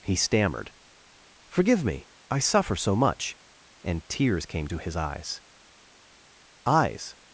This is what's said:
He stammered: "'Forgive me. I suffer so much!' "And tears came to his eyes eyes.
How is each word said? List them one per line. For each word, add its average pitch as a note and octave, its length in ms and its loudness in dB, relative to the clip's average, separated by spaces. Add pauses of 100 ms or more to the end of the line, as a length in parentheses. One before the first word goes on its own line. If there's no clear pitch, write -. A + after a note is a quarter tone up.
He F#2+ 120 0
stammered: F2 560 0 (760)
"'Forgive F#3 360 2
me. D2+ 240 -2 (220)
I C3+ 100 0
suffer F#3 360 2
so G2 200 0
much!' A#2 420 0 (460)
"And E2 260 -4
tears G#2+ 380 0
came D#2 200 -4
to E2 100 -6
his D#2+ 180 -8
eyes D2+ 460 -6 (1200)
eyes. B2 500 0 (180)